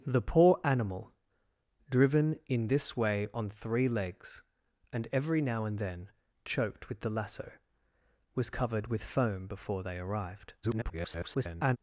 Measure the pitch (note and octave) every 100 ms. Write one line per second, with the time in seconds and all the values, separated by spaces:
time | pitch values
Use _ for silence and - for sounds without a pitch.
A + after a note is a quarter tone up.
0 | - B2+ - D#3+ F3 F3+ D3+ B2+ G#2 F#2
1 | - _ _ _ _ _ _ _ - B2+
2 | C3+ D3+ D#3 - - B2 A2 C#3 - -
3 | A2 G#2 G#2 A#2 G#2 G2+ A2+ A#2 C3 A#2
4 | F#2 F#2 - - _ _ _ _ _ A#2+
5 | A2+ C3+ D3+ D#3+ C#3 A2+ G#2+ G#2 G2+ F2
6 | F#2 _ _ _ - - A2 - - A2+
7 | A#2 A2 - - - - _ _ _ _
8 | _ _ _ - A#2+ - A#2+ A2+ G#2+ A#2
9 | - - A#2+ F#2+ F#2+ G2 - G2 F#2 F2+
10 | F2+ G#2 F#2 F#2+ - - A2+ A2+ - E2
11 | F2 E2+ - C#3 F#2 E2 C3+ B2